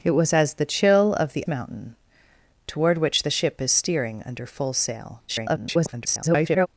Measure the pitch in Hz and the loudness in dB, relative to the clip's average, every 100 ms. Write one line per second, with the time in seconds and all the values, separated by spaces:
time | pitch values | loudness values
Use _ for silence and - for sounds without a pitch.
0 | 180 151 165 160 151 - 147 - 202 196 | 2 2 4 2 2 0 -4 2 6 6
1 | 208 - 151 143 - 135 - 110 113 117 | 4 2 -2 -4 -4 -4 -6 -10 -12 -18
2 | _ _ _ _ _ _ - 151 165 170 | _ _ _ _ _ _ -12 0 2 2
3 | 156 - 151 - 160 - 131 - - 165 | 2 0 0 0 0 0 0 0 0 -2
4 | 117 110 - 120 123 - 135 127 - 113 | -2 -6 -10 -10 -12 -6 -4 -2 -4 -6
5 | - 113 - - 110 160 104 170 160 120 | -12 -18 -8 -6 -2 -4 0 0 0 -4
6 | - - 151 156 165 151 185 | -6 -4 2 2 4 2 2